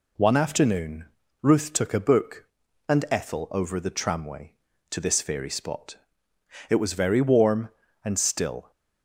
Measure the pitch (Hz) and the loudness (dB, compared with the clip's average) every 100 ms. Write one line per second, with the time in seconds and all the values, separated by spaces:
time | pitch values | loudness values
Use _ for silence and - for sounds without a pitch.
0 | _ - 104 131 151 - 135 92 80 78 | _ 2 4 4 2 2 2 2 -4 -10
1 | - _ _ _ 135 151 151 - 117 107 | -14 _ _ _ 4 4 2 -4 -2 0
2 | 104 123 - - _ _ _ _ - 147 | 4 4 2 -14 _ _ _ _ 0 0
3 | - 110 - 80 80 95 90 92 90 - | 0 -4 -4 -8 -4 -4 -4 -4 -6 -4
4 | - 82 76 71 76 _ _ _ _ - | -4 -4 -6 -12 -16 _ _ _ _ -6
5 | 82 - - 73 67 - - - - - | -2 -2 -4 -8 -6 -10 -8 -10 -12 -20
6 | _ _ _ _ _ - - 113 101 92 | _ _ _ _ _ -20 -2 0 0 -2
7 | 92 113 135 123 110 107 113 _ _ _ | 0 2 4 6 6 2 -4 _ _ _
8 | 107 98 - - 82 62 _ _ _ _ | -6 -2 -2 -2 -6 -6 _ _ _ _